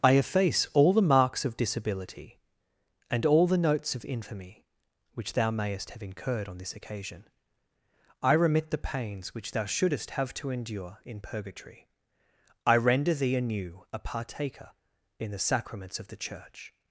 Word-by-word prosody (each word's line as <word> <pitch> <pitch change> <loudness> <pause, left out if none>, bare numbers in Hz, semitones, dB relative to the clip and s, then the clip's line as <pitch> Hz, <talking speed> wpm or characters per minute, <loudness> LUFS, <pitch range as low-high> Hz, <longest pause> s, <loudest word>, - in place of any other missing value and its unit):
I 130 - +9
efface 180 +7 +4
all 150 +5 +8
the 210 -3 +5
marks 130 -1 +5
of 120 -4 -3
disability, 105 -5 -4 0.7
and 120 -1 0
all 155 +3 +7
the 185 +1 +3
notes 150 -3 +2
of 125 -3 -8
infamy 105 -6 -9 0.5
which - - -6
thou 110 0 +2
mayest 105 -3 -4
have 115 - -14
incurred 100 +2 -5
on 90 - -11
this 90 0 -7
occasion. 105 -2 -10 0.9
I - - +6
remit 155 -1 +3
the 155 - -1
pains 105 -10 -6
which 115 -3 -7
thou 110 - -2
shouldest 150 - 0
have 135 -1 -3
to 140 - -5
endure 105 -7 -6
in 110 -4 -11
purgatory. 100 -2 -11 0.8
I 115 0 +8
render 125 +7 +4
thee 135 -4 0
anew 100 -8 -4
a 110 - -5
partaker 115 +6 -7 0.5
in 110 - -5
the 100 -1 -8
sacraments 105 -7 -1
of - - -12
the - - -13
church. - - -10
120 Hz, 160 wpm, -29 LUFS, 105-140 Hz, 0.9 s, I